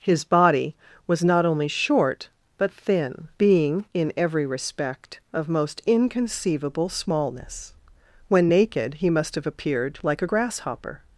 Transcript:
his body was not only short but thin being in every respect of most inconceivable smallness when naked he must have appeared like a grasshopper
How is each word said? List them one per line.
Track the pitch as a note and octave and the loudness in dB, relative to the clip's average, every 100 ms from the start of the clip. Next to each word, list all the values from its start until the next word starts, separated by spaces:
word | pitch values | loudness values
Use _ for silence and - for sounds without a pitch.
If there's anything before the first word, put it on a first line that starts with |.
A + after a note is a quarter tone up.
his | - E3 | 2 0
body | - E3+ F3 C#3 C3+ - - - | 2 4 6 4 -2 -10 -20 -16
was | - E3+ | -4 0
not | E3+ F3 | 2 4
only | E3+ D3+ D3 | 2 0 -2
short | - - C#4+ C#3 - - _ _ _ | -4 0 2 2 -2 -14 _ _ _
but | G3 | -6
thin | - - F#3 C#3 - D#3+ _ | -4 -2 0 -2 -8 -18 _
being | G3+ F#3 D3 E3+ G#3 | 4 6 4 0 -4
in | F#3 D#3 - | -2 -2 0
every | E3+ D#3+ C#3 | -2 0 -2
respect | C3 - - C#3 C3+ - - _ | -4 -8 -6 -8 -8 -16 -20 _
of | E3 D#3 | -6 -2
most | D#3+ D3+ - - | -2 -2 -4 0
inconceivable | A3+ B3 A#3+ A#3 - F#3+ D3+ C#3+ D#3+ F3 | 2 2 -2 -4 -4 -2 -2 -4 -4 -4
smallness | - - D#3 C#3+ B2+ - - - - _ _ _ _ - | -4 -2 -2 -2 -6 -14 -16 -18 -20 _ _ _ _ 2
when | F#3+ F3 | 4 6
naked | E3+ A3 C#3+ A#2 | 4 4 0 -4
he | D3 F3+ | -2 0
must | D#3+ D3+ D#3+ | 2 0 -4
have | D3 | -6
appeared | - D3+ C3 C3 - | -6 -4 -2 -2 -4
like | D#3+ D3 | -4 -2
a | |
grasshopper | F3 G#3+ A#3+ - - A#2+ - C#3 _ | -2 -2 -2 -6 -8 -8 -12 -14 _